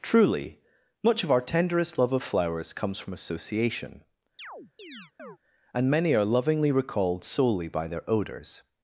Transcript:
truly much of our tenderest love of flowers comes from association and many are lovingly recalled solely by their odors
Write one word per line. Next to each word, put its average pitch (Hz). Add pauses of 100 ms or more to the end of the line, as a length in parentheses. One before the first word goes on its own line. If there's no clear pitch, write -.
truly 95 (440)
much 220
of 156
our 127
tenderest 170
love 127
of 131
flowers 85
comes 98
from -
association 87 (1700)
and 131
many 156
are 104
lovingly 143
recalled 98
solely 104
by 80
their 82
odors 87 (220)